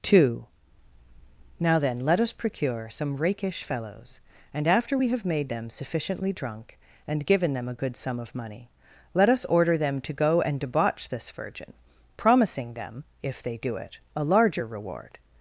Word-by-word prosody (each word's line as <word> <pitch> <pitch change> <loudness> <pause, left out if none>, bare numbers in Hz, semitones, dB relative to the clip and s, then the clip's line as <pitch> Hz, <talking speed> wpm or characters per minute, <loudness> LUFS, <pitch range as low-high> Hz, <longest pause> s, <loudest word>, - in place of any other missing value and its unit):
Two 150 - +6 1.1
Now 165 -1 +4
then 130 -4 -1
let 165 +4 +4
us 230 0 +1
procure 125 - -4
some 140 +3 -1
rakish 190 +4 -2
fellows, 115 -6 -8 0.3
and 150 +2 -3
after 235 +9 +3
we 260 -2 +2
have 240 -4 -2
made 150 -7 -2
them 115 0 -7
sufficiently 175 +9 -2
drunk, 120 - -9 0.3
and 150 -1 -3
given 180 -7 +3
them 125 -1 -5
a 125 - -6
good 125 0 -5
sum 125 -2 +2
of 120 0 -11
money, 120 0 -10 0.5
let 200 +6 +6
us 255 0 +4
order 170 0 +4
them 140 -3 -1
to 155 - -6
go 155 +4 +3
and 145 -4 -2
debauch 140 -4 0
this - - -4
virgin, - - -11 0.5
promising 205 - +4
them, 120 +4 -10 0.2
if 135 -2 -5
they 120 -1 -6
do - - -4
it, - - -11 0.2
a 150 - -2
larger 185 - +4
reward. 105 -4 -11
150 Hz, 170 wpm, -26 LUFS, 125-180 Hz, 1.1 s, Two